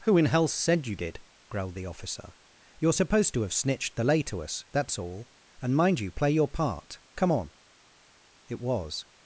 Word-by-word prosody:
"Who 215 -5 +6
in 165 - +7
hell 160 +2 +4
said 165 -3 +2
you 105 - -4
did!" 85 -2 -7 0.3
growled 95 -3 -6
the 95 -1 -8
officer. 85 - -9 0.4
"You're 165 +3 +4
supposed 210 -1 +3
to 120 - +1
have 100 -5 -2
snitched 135 +4 0
the 115 - -1
lay 150 +4 +4
to - - -6
us, - - -5
that's - - 0
all 95 +8 -9 0.3
and 130 0 0
mind 175 +3 +5
you 95 -3 -5
play 145 - +1
your 150 -1 +4
part! 160 -1 -4 0.2
Come 185 -2 +3
on!" 115 - 0 1.0
It - - -7
was 115 -11 -3
135 Hz, 195 wpm, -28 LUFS, 100-165 Hz, 1.0 s, in